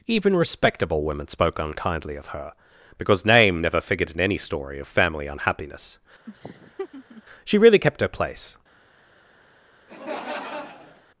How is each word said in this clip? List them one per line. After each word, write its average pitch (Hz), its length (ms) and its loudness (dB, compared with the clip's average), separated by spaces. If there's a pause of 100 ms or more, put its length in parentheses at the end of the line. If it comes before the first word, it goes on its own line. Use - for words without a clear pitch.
Even 202 280 2
respectable 98 680 0
women 73 240 -4
spoke - 320 0
unkindly 78 560 -6
of 71 120 -14
her, 73 260 -12 (440)
because 104 280 2
name 104 360 6
never 82 200 0
figured 85 300 -4
in 78 80 -8
any 92 180 0
story 71 420 -8
of 71 80 -12
family 78 400 0
unhappiness. 73 720 -6 (1500)
She 208 140 2
really 214 200 8
kept - 220 0
her 98 80 0
place. - 500 -8 (2500)